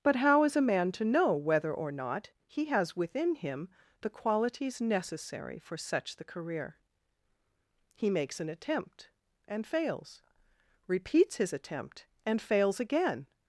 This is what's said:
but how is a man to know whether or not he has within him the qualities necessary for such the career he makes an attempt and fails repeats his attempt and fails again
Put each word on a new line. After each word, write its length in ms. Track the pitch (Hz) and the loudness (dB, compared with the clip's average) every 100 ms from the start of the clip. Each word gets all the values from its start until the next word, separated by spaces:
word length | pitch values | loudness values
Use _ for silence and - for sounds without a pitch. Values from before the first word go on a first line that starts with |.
but 120 | 285 262 | 4 4
how 260 | 285 294 | 6 6
is 120 | 302 | 6
a 60 | 294 | 4
man 300 | 262 190 180 | 4 4 2
to 120 | - | 0
know 280 | 220 285 349 | 2 4 4
whether 400 | 147 147 156 156 | 2 4 2 2
or 180 | - 151 | -4 -4
not 400 | 143 127 160 - _ _ | -4 -4 -4 -6 _ _
he 180 | - | -6
has 300 | 302 247 170 | 0 0 0
within 400 | - 170 262 339 | -2 -4 -2 -2
him 340 | 311 147 135 180 _ _ _ | -2 -4 -6 -10 _ _ _
the 80 | 214 | -10
qualities 720 | - 226 214 240 - 269 - | -4 0 2 0 -2 -8 -4
necessary 800 | 226 196 - 160 - - - - | 0 0 -2 -10 -10 -10 -10 -12
for 180 | - 160 | -12 -12
such 380 | - 143 - | -4 -4 -4
the 80 | - | -14
career 540 | - 180 165 165 - - _ _ _ _ _ _ _ _ _ _ _ | -12 -10 -8 -6 -8 -12 _ _ _ _ _ _ _ _ _ _ _
he 160 | _ 214 | _ 0
makes 300 | 180 143 - | 0 -2 -6
an 100 | 156 | -8
attempt 600 | 165 - 311 - - - _ _ _ - | -8 -4 -6 -6 -18 -20 _ _ _ -8
and 180 | 208 220 | -8 -4
fails 560 | 320 302 147 - - _ _ _ _ _ _ - | -2 -2 -4 -10 -20 _ _ _ _ _ _ -4
repeats 480 | 185 - 311 415 - | -4 2 4 4 2
his 160 | 190 | -4
attempt 540 | 139 - 147 135 - - _ - | -4 -6 -8 -8 -14 -20 _ -4
and 140 | 220 | -4
fails 400 | - 208 202 190 | 2 4 4 0
again 460 | 233 302 359 127 139 _ | -2 0 0 -2 -10 _